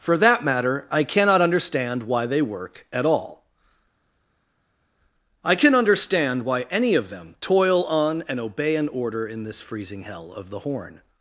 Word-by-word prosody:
For 170 0 +1
that 235 +5 +5
matter, 130 0 -1
I 155 0 +1
cannot 200 +2 +4
understand 140 -8 0
why 120 +1 -2
they 140 +5 -1
work - - -7
at - - -3
all. - - -1 2.0
I - - +3
can 295 -2 +6
understand 185 - +3
why 125 0 -2
any 220 +4 +1
of 95 - 0
them 85 -5 -16
toil 185 -1 +3
on 160 +1 -1
and 130 -2 -4
obey 150 +8 -3
an 150 -1 -1
order 115 -4 -5
in 110 0 -10
this 110 0 -4
freezing 100 -3 -11
hell 90 -5 -14
of 95 0 -14
the 100 0 -11
Horn. 140 +2 -9
135 Hz, 165 wpm, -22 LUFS, 110-175 Hz, 2.0 s, can